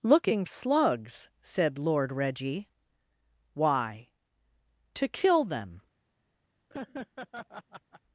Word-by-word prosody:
"Looking 225 - +5
slugs," 170 - 0
said 155 -6 -1
Lord 145 -3 0
Reggie. 135 +7 -4 0.8
"Why?" 125 -7 0 0.8
"To 275 - 0
kill 345 -3 +4
them." 100 - -8
145 Hz, 65 wpm, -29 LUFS, -, 0.8 s, Looking